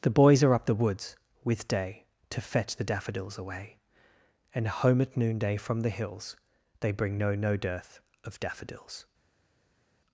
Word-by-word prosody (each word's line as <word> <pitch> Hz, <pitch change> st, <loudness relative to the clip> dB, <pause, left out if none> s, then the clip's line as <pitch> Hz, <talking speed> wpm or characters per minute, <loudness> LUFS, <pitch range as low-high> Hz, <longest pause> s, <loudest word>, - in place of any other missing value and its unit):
The -, -, +3 dB
boys 140 Hz, +3 st, +9 dB
are 130 Hz, -3 st, +8 dB
up 115 Hz, -1 st, 0 dB
the 115 Hz, -, +3 dB
woods 105 Hz, -3 st, -1 dB, 0.3 s
with 115 Hz, -2 st, -1 dB
day 95 Hz, +3 st, -3 dB, 0.2 s
To -, -, -5 dB
fetch -, -, -2 dB
the -, -, -3 dB
daffodils 100 Hz, +1 st, -5 dB
away, 95 Hz, +3 st, -10 dB, 0.7 s
And 120 Hz, -3 st, -2 dB
home 125 Hz, +4 st, +4 dB
at 130 Hz, -1 st, -3 dB
noonday 110 Hz, -3 st, 0 dB
from 115 Hz, +3 st, -3 dB
the 120 Hz, -, +1 dB
hills 95 Hz, -, -7 dB, 0.4 s
They 110 Hz, -, 0 dB
bring 100 Hz, 0 st, -3 dB
no 105 Hz, -1 st, +1 dB
no 105 Hz, 0 st, 0 dB
dearth 90 Hz, -2 st, -6 dB, 0.2 s
of -, -, -12 dB
daffodils. -, -, -10 dB
110 Hz, 160 wpm, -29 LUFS, 100-120 Hz, 0.7 s, boys